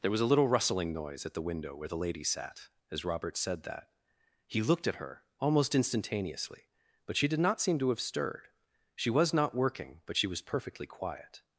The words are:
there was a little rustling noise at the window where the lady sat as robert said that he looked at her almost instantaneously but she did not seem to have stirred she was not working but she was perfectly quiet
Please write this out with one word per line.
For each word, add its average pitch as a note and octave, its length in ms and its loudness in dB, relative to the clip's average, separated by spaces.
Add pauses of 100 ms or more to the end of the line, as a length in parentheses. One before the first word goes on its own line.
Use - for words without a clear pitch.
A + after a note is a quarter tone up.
there G2 100 2
was G#2+ 100 2
a A#2 40 4
little C#3 220 6
rustling F#2+ 460 2
noise D2 320 -6
at D#2+ 100 -8
the E2+ 60 -4
window D#2+ 340 -4
where D2+ 120 -8
the E2 100 -4
lady E2 260 -2
sat - 460 -6 (200)
as - 160 -6
robert E2+ 320 -2
said F2 260 -4
that - 260 -10 (580)
he A2 140 0
looked D3 260 2
at F#2+ 80 0
her C2+ 280 -12 (160)
almost D3 360 4
instantaneously G#2 880 0 (420)
but C#3+ 120 -4
she D3 100 2
did D#3 120 0
not F#3 200 2
seem E3+ 200 2
to C3 100 4
have A#2 100 0
stirred - 480 -6 (480)
she - 140 0
was D3+ 240 4
not D3+ 220 4
working B2 500 -2
but - 100 -6
she - 120 0
was F2+ 140 -4
perfectly - 440 -4
quiet - 560 -8 (160)